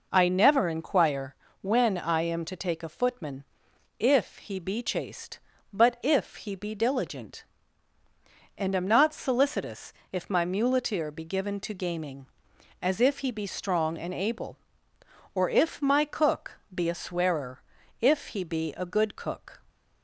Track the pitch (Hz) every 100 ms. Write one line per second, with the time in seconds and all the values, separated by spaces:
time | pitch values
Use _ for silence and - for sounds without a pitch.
0 | _ 185 180 180 233 294 180 160 - 190
1 | 160 139 135 _ _ _ 190 233 240 190
2 | - 160 170 170 165 185 185 165 160 -
3 | 247 - 151 135 - _ _ _ _ _
4 | 247 277 - - - 196 170 214 233 175
5 | 120 - - - _ _ _ 196 240 247
6 | 285 285 - - - 190 208 208 226 277
7 | 175 139 113 - - _ _ _ _ _
8 | _ _ _ _ _ - 196 190 185 233
9 | 302 - - 247 269 - 139 110 - _
10 | _ 180 - 196 185 190 240 254 247 190
11 | 151 151 165 190 202 202 - 185 180 170
12 | 151 139 131 _ _ _ - _ 180 185
13 | 254 269 269 214 202 - - 175 160 165
14 | 175 156 202 208 127 160 _ _ _ _
15 | - - - - 175 196 320 - 277 285
16 | 294 - 302 165 - - _ 180 165 175
17 | - 175 180 160 127 131 _ _ _ _
18 | 247 302 - 208 165 160 160 - 180 208
19 | 214 - 160 - - - _ _ _ _